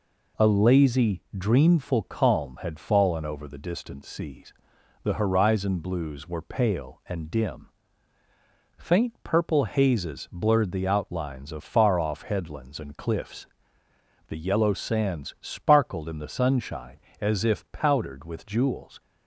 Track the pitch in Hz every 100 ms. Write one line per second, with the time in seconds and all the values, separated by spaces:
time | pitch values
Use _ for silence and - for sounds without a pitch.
0 | _ _ _ - 110 101 110 135 139 123
1 | 113 95 _ 95 95 120 160 170 - 120
2 | - - 127 92 69 65 87 78 - 104
3 | 98 82 78 76 73 69 82 85 - 71
4 | - - 80 65 - _ _ _ _ _
5 | 104 90 104 92 107 110 98 92 85 90
6 | 80 71 80 85 - - 120 87 65 -
7 | - 85 80 110 104 60 - _ _ _
8 | _ _ _ _ _ _ _ _ - 185
9 | 240 _ - 165 - 151 117 - 135 117
10 | 85 67 - 87 107 113 101 92 92 101
11 | - 87 73 67 73 78 - 117 107 90
12 | 78 76 - 101 80 73 65 69 73 -
13 | - 104 - - - _ _ _ _ _
14 | _ _ _ 80 85 107 107 98 - 110
15 | 104 82 71 - - - - 147 - 87
16 | 78 78 73 - 127 135 - 67 62 69
17 | _ _ 104 104 113 101 _ - 151 139
18 | 78 67 80 80 - 107 135 76 - -
19 | _ _